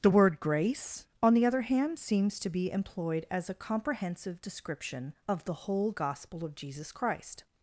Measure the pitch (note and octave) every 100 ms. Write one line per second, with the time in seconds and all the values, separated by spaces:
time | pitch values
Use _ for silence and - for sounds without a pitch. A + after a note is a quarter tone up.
0 | G3+ G3+ F#3+ D#3 D#3 D3+ G3+ C#4 - -
1 | - _ A3+ A#3 A#3+ B3+ A3+ C4 D4 E4
2 | - G3+ G3+ - G3 F3 F3+ G3 F#3+ -
3 | E3 D#3+ D#3+ F#3 F3 F#3 - A3 B3+ C4+
4 | F3+ F3 G3 E3+ G3+ - - D3+ - C3
5 | C3+ - - F3+ - D#3+ - G3 G#3+ G3+
6 | D3 C#3 - E3 D#3+ D3 C#3+ C#3 D#3 -
7 | B3 E3+ - - _ _